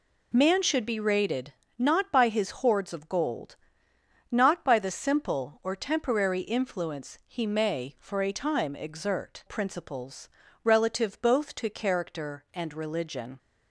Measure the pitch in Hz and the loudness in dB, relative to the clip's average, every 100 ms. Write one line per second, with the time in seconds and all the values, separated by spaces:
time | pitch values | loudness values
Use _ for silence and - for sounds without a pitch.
0 | _ _ _ 240 302 370 370 262 214 220 | _ _ _ 4 6 4 2 0 0 -2
1 | 214 208 196 135 135 _ _ - 262 339 | 2 2 2 -2 -6 _ _ -2 2 2
2 | 370 269 240 214 190 - 254 202 185 156 | 4 4 4 2 -2 0 2 2 -2 -10
3 | 151 180 147 117 - - _ _ _ _ | -4 0 0 -2 -10 -20 _ _ _ _
4 | _ _ _ 240 262 349 - 226 190 - | _ _ _ 4 4 4 4 4 2 -4
5 | - 294 240 143 131 147 185 196 - 311 | 0 0 0 -4 -4 -8 -8 -6 -2 -2
6 | 294 214 196 185 - 240 254 - 165 143 | 0 0 2 0 -2 -2 -2 -4 -4 -6
7 | - - _ - 220 208 220 143 127 _ | -10 -20 _ -4 -2 0 0 0 -6 _
8 | - 196 196 196 294 294 147 143 156 156 | -6 -2 -2 -2 -2 0 -2 -4 -10 -6
9 | 202 175 - - _ - 196 - - 135 | -4 -4 -6 -18 _ -6 -6 -6 -8 -10
10 | 127 - - _ - _ 226 220 226 - | -10 -14 -20 _ -20 _ 2 4 4 0
11 | 214 - 233 262 294 - 214 - 208 180 | -4 0 2 2 0 -6 -8 -4 -2 0
12 | 170 - 151 143 _ 180 165 151 156 165 | -2 -8 -8 -10 _ -8 -8 -6 -4 -4
13 | 160 135 117 135 _ _ _ | -4 -8 -10 -14 _ _ _